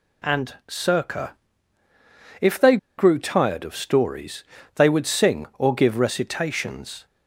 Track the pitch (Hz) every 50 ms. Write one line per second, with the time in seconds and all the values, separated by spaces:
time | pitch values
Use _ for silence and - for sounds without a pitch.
0 | _ _ _ _ - 151 147 143 135 - - - _ - - - - - 175 170
1 | - - - - 67 - - _ _ _ _ _ _ _ _ _ _ _ _ _
2 | _ _ _ _ - - - - - 190 - - - 262 262 208 _ _ _ -
3 | - 185 160 143 - - - 190 143 110 85 82 82 80 - - - _ - 135
4 | 123 80 69 69 76 78 - - _ _ - - - _ _ - 147 151 151 156
5 | 135 - - - 220 185 107 76 76 - _ - 131 135 127 - 139 120 107 117
6 | 123 117 - - 123 - - - 170 160 - - - 107 - - - - - -
7 | _ _ _ _ _